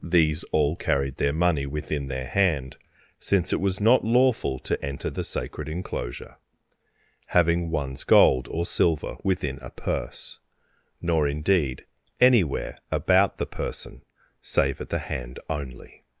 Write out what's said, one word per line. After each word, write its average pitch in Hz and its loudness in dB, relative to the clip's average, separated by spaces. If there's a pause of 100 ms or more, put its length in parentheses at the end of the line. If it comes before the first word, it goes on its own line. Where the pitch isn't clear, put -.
These 80 2
all 76 2
carried 69 0
their 71 0
money 80 2
within 71 -4
their 65 -4
hand, 76 -2 (420)
since - 0
it 85 0
was 92 0
not 110 4
lawful 117 2
to - -2
enter 69 -4
the 78 -4
sacred 71 -4
enclosure 78 -6 (920)
having 85 2
one's 69 -4
gold 80 6
or 85 -2
silver 78 0
within 78 0
a 62 -8
purse - -6 (600)
nor 80 2
indeed 76 0 (340)
anywhere 71 2 (140)
about 92 2
the 82 -2
person - -6 (400)
save - 0
at 71 -8
the 82 -2
hand 65 -6 (100)
only. 65 -6 (160)